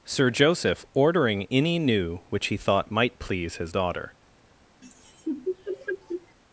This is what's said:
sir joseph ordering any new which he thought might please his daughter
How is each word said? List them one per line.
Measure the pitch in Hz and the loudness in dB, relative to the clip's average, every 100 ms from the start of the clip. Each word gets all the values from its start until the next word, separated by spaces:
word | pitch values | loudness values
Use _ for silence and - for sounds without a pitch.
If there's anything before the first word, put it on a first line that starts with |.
sir | - - 127 | -6 2 2
joseph | 117 147 175 101 87 - | 6 4 4 0 -2 -2
ordering | 135 147 170 123 101 98 | 2 2 4 2 0 0
any | 131 160 170 | 0 2 0
new | 147 107 85 85 - | 2 2 0 -6 -6
which | 104 - | -6 -4
he | 104 | -2
thought | - 98 - | 2 0 0
might | 107 120 - | 0 0 -2
please | - 95 85 - | -6 -4 -4 -6
his | 85 | -6
daughter | 92 90 82 71 _ _ _ _ _ _ _ - - - - 320 269 370 - 403 370 - - - 349 - _ _ | -2 -2 -4 -10 _ _ _ _ _ _ _ -20 -20 -20 -12 -10 -6 -6 -8 -8 -10 -8 -10 -8 -12 -12 _ _